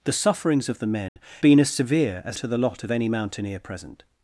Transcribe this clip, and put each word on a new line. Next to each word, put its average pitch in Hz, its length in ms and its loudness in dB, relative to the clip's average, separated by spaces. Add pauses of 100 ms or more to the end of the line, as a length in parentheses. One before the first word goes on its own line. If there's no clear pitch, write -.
The - 80 -2
sufferings 156 560 0
of 120 120 -6
the 110 80 -4
men 104 320 -4 (200)
been 143 180 8
as 143 120 4
severe 123 540 -2
as 113 120 -8
to - 100 -8
the 117 120 -2
lot 123 260 -2
of 104 60 -10
any 117 180 0
mountaineer 101 520 -4
present. - 440 -14 (200)